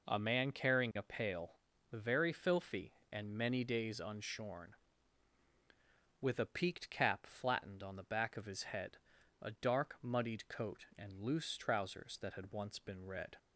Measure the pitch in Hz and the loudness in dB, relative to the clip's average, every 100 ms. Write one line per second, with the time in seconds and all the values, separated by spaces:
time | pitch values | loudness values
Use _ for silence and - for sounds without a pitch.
0 | - 107 107 123 135 - 131 131 120 104 | 2 2 4 4 2 2 4 6 4 -2
1 | - - 110 90 85 - _ _ _ 113 | -6 0 0 0 -4 -12 _ _ _ -4
2 | 107 131 170 165 - 175 - 101 85 - | 2 4 4 2 4 4 2 -6 -6 -16
3 | _ 104 104 107 117 127 120 117 110 104 | _ -6 -4 0 2 2 2 2 2 -2
4 | 92 107 - - 107 87 87 107 _ _ | -4 -6 -6 -6 -6 -8 -12 -18 _ _
5 | _ _ _ _ _ _ _ - _ _ | _ _ _ _ _ _ _ -20 _ _
6 | _ _ 135 120 113 - 175 - - - | _ _ 0 2 0 2 0 0 -10 4
7 | 127 98 - - 127 127 - 98 95 95 | 4 4 -4 -2 0 0 -2 -8 -6 -8
8 | 92 110 113 - 107 98 - 101 92 - | -2 0 0 -2 -6 -6 -4 -4 -6 -10
9 | _ - - _ 110 110 127 127 147 - | _ -20 -20 _ -10 0 2 4 2 -4
10 | 123 120 117 113 - - 110 - - - | 0 2 2 -2 -6 -4 -2 -4 -14 -14
11 | 104 95 107 160 - - - 110 95 - | -12 -4 0 0 -2 -4 2 2 0 -6
12 | - - 98 - 95 104 101 - - 95 | -10 -6 -6 -6 -8 -6 -6 -6 -8 -8
13 | 92 92 82 - _ | -6 -6 -6 -10 _